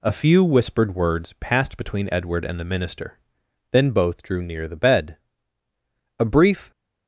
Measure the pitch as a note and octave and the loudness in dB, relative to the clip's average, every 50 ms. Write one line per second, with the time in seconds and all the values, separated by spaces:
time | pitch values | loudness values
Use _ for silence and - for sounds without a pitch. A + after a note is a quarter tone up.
0 | - G#2+ G#2 - - D3+ E3+ F#3 F#3+ E3+ C#3+ B2 A2+ - - - A2+ G2+ F2+ F#2 | -2 -2 -2 0 2 4 6 6 4 4 4 2 2 2 0 0 0 0 0 -2
1 | F2 E2+ E2 E2+ E2+ - - _ - - A#2+ C3 C3+ - - - - - - G2+ | 0 0 0 -2 -6 -10 -14 _ -4 -2 0 -2 -2 -4 -8 -12 -10 -6 -6 -6
2 | G2+ F#2+ - F2+ F2 F2 E2+ F2 E2 - F2 F2 E2 F2 F#2 F2+ F2+ E2+ - - | -4 -2 -4 -4 -2 -2 -4 -4 -4 -6 -8 -8 -6 -6 -4 -4 -4 -6 -8 -12
3 | - - - _ _ _ _ _ _ _ _ _ _ _ - B2+ C#3 C#3 G#2+ G2+ | -12 -14 -14 _ _ _ _ _ _ _ _ _ _ _ 2 2 2 2 2 2
4 | F2+ F2 E2+ _ _ - F#2+ F2+ F2 E2+ E2 D#2+ D#2+ D#2 E2 D#2+ - B2+ C3 G2 | 0 0 -2 _ _ -6 -6 -6 -6 -6 -8 -8 -8 -8 -6 0 2 2 2 2
5 | D#2+ D#2 D#2 _ _ _ _ _ _ _ _ _ _ _ _ _ _ _ _ _ | 0 -6 -16 _ _ _ _ _ _ _ _ _ _ _ _ _ _ _ _ _
6 | _ _ _ _ A#2 A2 G2+ D3 F3 G3+ F#3+ - - - _ _ _ _ _ _ | _ _ _ _ -4 2 4 4 4 4 2 -2 -8 -20 _ _ _ _ _ _
7 | _ | _